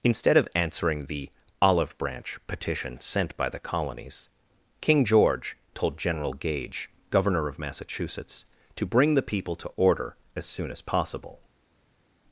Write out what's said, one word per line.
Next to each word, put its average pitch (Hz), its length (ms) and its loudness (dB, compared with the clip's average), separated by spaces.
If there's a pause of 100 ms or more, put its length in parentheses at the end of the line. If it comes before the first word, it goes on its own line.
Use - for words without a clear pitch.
Instead 139 320 4
of 139 200 6
answering 80 500 0
the 71 240 -6 (320)
"olive 87 380 4
branch" 65 480 -8
petition - 520 -6
sent - 380 -2
by 65 120 0
the - 100 -8
colonies, 67 720 -6 (520)
King 151 240 4
George 95 520 4 (160)
told 80 240 -2
General 78 340 -2
Gage, 71 600 -6 (180)
governor 92 380 2
of 73 100 -6
Massachusetts, - 880 -8 (300)
to - 100 -2
bring 131 320 2
the 131 80 4
people 90 320 -4
to - 220 -10
order 78 400 4 (180)
as - 100 -4
soon - 240 -4
as 62 120 -10
possible. - 580 -4 (920)